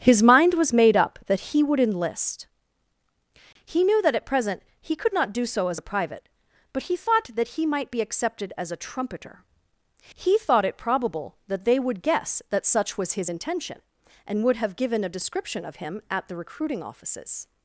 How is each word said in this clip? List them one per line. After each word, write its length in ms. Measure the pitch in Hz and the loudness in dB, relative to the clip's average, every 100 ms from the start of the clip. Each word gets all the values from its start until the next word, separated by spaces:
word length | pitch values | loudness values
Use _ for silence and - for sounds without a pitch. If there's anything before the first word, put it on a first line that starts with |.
His 220 | - 220 | 6 6
mind 320 | 233 262 349 | 8 8 6
was 180 | 339 320 | 4 2
made 240 | 233 226 202 | 6 6 6
up 220 | - - - | 2 -4 -4
that 260 | 196 - | -2 0
he 100 | 294 | 0
would 160 | 294 277 | 2 2
enlist. 680 | 233 180 165 - - - - _ _ _ _ _ _ _ _ _ - _ | 2 0 -4 -4 -8 -8 -16 _ _ _ _ _ _ _ _ _ -20 _
He 220 | - 330 | -4 2
knew 180 | 370 427 | 4 4
that 140 | 392 226 | 2 0
at 80 | |
present 380 | - 262 208 185 _ _ | 0 0 0 -6 _ _
he 160 | - 311 | -8 -4
could 160 | 453 | -2
not 220 | 392 226 | 0 -2
do 100 | 214 | -2
so 240 | 240 220 180 | -2 0 -2
as 100 | |
a 60 | 170 | -4
private, 480 | - 202 175 104 _ _ _ _ _ | -4 -4 -4 -8 _ _ _ _ _
but 120 | 269 | -10
he 120 | - | -4
thought 360 | 349 - 453 453 | -4 2 0 0
that 240 | 220 233 - | -4 -4 -2
he 80 | |
might 240 | 320 285 254 | -2 -2 -4
be 100 | 240 | -4
accepted 540 | 214 - 226 - 196 - | -4 -2 -4 -4 -10 -8
as 120 | 165 | -8
a 120 | 170 | -8
trumpeter. 560 | - - 254 170 - - _ _ _ _ _ _ - | -10 -8 -8 -10 -14 -20 _ _ _ _ _ _ -20
He 220 | - 359 427 | -4 0 2
thought 280 | - 233 | 4 2
it 120 | 190 - | 2 -4
probable 600 | 233 254 240 160 123 _ - | -2 0 -2 -6 -10 _ -8
that 180 | 190 | -4
they 140 | 196 262 | 2 2
would 240 | 254 196 | 0 -2
guess 400 | 285 330 - - - | 0 -2 -2 -6 -2
that 160 | 196 - | 0 2
such 280 | 226 202 | 2 0
was 180 | - 180 | -4 -4
his 180 | - 175 | -4 -4
intention, 480 | 170 - 349 - - _ _ _ _ - | -6 -6 -6 -6 -14 _ _ _ _ -6
and 160 | 208 | 0
would 140 | 240 233 | 0 0
have 180 | 220 185 | -2 -4
given 260 | 254 226 | -2 -2
a 140 | 190 185 | -4 -6
description 480 | - 370 - 202 | -6 -6 -8 -10
of 140 | 165 - | -10 -12
him 240 | 151 202 _ | -10 -10 _
at 180 | 190 - | -6 -6
the 80 | 175 | -12
recruiting 480 | 165 - 311 226 | -12 -8 -6 -6
offices. 640 | 110 - - - - - - _ | -8 -10 -10 -10 -10 -12 -14 _